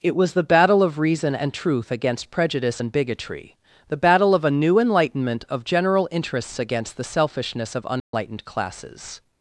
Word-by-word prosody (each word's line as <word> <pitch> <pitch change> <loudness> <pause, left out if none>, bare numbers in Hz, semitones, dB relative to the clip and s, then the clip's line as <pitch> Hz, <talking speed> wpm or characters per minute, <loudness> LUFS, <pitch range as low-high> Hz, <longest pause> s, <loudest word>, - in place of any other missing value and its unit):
It 175 - 0
was 180 -2 +2
the 180 - +2
battle 175 +5 +6
of 170 -6 +1
reason 155 -2 0
and 140 0 -4
truth 130 - -3
against 125 0 -3
prejudice 135 -8 -1
and 120 -2 -6
bigotry, 130 -6 -5 0.3
the 150 - -4
battle 185 +4 +6
of 165 -4 +1
a 150 - +3
new 160 +8 +4
enlightenment 150 - +1
of 130 -4 -6
general 185 +4 +2
interests 140 -8 -5
against 115 -2 -5
the 130 - -6
selfishness 125 -6 -3
of 125 - -6
unenlightened 110 -4 -6
classes. - - -9
145 Hz, 170 wpm, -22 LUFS, 125-175 Hz, 0.3 s, battle